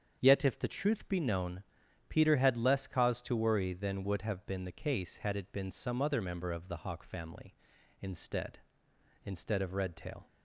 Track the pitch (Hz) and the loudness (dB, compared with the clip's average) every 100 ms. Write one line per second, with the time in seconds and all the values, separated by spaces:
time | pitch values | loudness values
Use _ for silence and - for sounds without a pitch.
0 | _ _ 127 135 175 - - - 202 220 | _ _ 6 6 4 0 -4 0 0 0
1 | - 190 139 95 90 90 - _ _ _ | 0 0 2 0 0 -4 -10 _ _ _
2 | _ 156 156 143 135 120 120 135 - 135 | _ 2 4 6 4 4 2 2 0 2
3 | 123 120 - 120 113 110 92 90 98 98 | 2 2 -2 2 4 4 2 -2 -2 -2
4 | 98 101 107 95 - 95 92 - 147 117 | 0 0 0 -4 -4 -4 -4 -6 -2 -2
5 | 90 - 104 101 92 101 95 - 123 123 | -4 -6 -4 -4 -4 -6 -4 -4 -4 -2
6 | 147 139 92 87 90 85 90 87 98 82 | 0 0 -2 -2 -2 -4 -6 -6 -6 -8
7 | - 87 82 85 - _ _ _ _ _ | -8 -8 -8 -10 -16 _ _ _ _ _
8 | 95 87 - 95 - - _ _ _ _ | -6 -6 -4 -6 -6 -12 _ _ _ _
9 | _ _ - 95 - 101 92 95 95 85 | _ _ -8 -8 -2 -2 0 -2 -4 -4
10 | 92 - - _ | -12 -12 -18 _